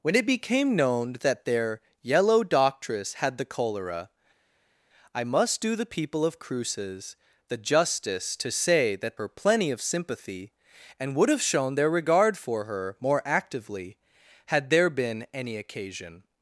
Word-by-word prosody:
When - - +1
it 250 - +5
became 260 0 +2
known 125 -5 +1
that - - 0
their 115 -2 -1 0.2
"yellow 215 - +5
doctress" 135 - +1
had 135 -3 -2
the 135 - -4
cholera, 95 -10 -5 1.1
I 120 - -2
must 135 - +2
do 225 0 -1
the 235 - -3
people 155 -1 -3
of 165 0 -2
Cruces 100 -6 -6 0.3
the 120 - -5
justice 105 -2 +1
to - - -4
say 170 - +3
that 115 - -7
her 105 - -7
plenty 200 - +2
of 120 - -5
sympathy, 100 - -5 0.5
and 135 +1 -5
would - - +5
have 300 -4 +3
shown 135 - +1
their 145 +2 +3
regard 175 +5 +4
for 115 -8 -5
her 95 -3 -7
more 140 +2 +1
actively, 105 - -3 0.5
had 145 -3 +1
there 170 +2 +6
been 120 -4 -4
any 125 -5 -7
occasion. 90 -4 -11
135 Hz, 155 wpm, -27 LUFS, 110-170 Hz, 1.1 s, there